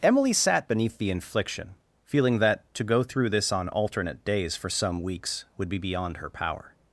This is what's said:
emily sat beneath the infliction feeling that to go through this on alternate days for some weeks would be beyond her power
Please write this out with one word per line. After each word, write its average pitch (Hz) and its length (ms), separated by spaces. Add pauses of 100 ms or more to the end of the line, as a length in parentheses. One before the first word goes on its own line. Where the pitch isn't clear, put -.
emily 262 300
sat 180 340
beneath 113 300
the 98 140
infliction 92 640 (300)
feeling 127 340
that 107 360
to 117 100
go 117 180
through 123 280
this 101 200
on 92 180
alternate 98 540
days 98 320
for - 140
some 87 340
weeks 90 420 (120)
would 95 120
be 95 100
beyond 90 400
her 76 120
power - 440 (180)